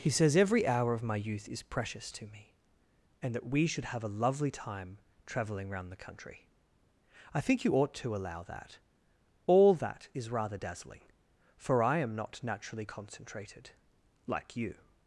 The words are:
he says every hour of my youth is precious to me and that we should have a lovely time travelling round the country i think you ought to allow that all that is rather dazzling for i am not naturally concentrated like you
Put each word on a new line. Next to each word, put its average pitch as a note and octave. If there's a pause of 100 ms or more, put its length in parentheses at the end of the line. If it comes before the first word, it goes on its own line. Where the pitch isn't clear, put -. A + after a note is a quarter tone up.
he D#3+
says D3
every G3+
hour A#2+
of A2+
my A2+
youth G#2
is -
precious -
to -
me G#2 (680)
and B2
that A#2
we C#3+
should C3+
have A#2
a G#2
lovely C3+
time G2 (280)
travelling G2
round F#2
the -
country - (840)
i D3
think C4
you F3+
ought C#3
to A2+
allow F2+
that - (680)
all G3
that -
is A2+
rather G#2+
dazzling F2+ (540)
for B2
i C3+
am A#2
not G#2+
naturally A2
concentrated - (560)
like -
you A2+ (280)